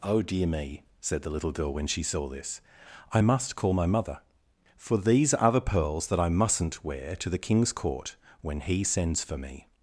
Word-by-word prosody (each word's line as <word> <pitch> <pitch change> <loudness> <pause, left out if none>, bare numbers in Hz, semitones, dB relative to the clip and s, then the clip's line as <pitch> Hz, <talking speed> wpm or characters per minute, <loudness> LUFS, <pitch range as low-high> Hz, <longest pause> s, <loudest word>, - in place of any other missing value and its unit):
"Oh, 105 +2 +2
dear 95 -3 -1
me," 75 -3 -5 0.2
said - - -3
the - - -6
little 75 +1 -3
girl 75 -3 -3
when 75 0 -4
she - - -1
saw 70 - -2
this, 70 0 -8 0.5
"I 110 - +5
must 125 +4 +3
call 95 -3 +1
my 90 -2 +2
mother; 110 +5 0 0.6
for 115 - 0
these 125 +8 +5
are 115 -5 +6
the 130 +1 +3
pearls 80 -6 -1
that 95 - +1
I 85 -1 +3
mustn't 90 -2 +1
wear 70 +4 -7
to 90 - -5
the 90 0 -2
king's 115 +2 +3
court, - - -5 0.2
when 75 0 -6
he 95 +3 -1
sends 90 -5 +1
for - - -7
me." 65 0 -13
90 Hz, 210 wpm, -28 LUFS, 75-110 Hz, 0.6 s, are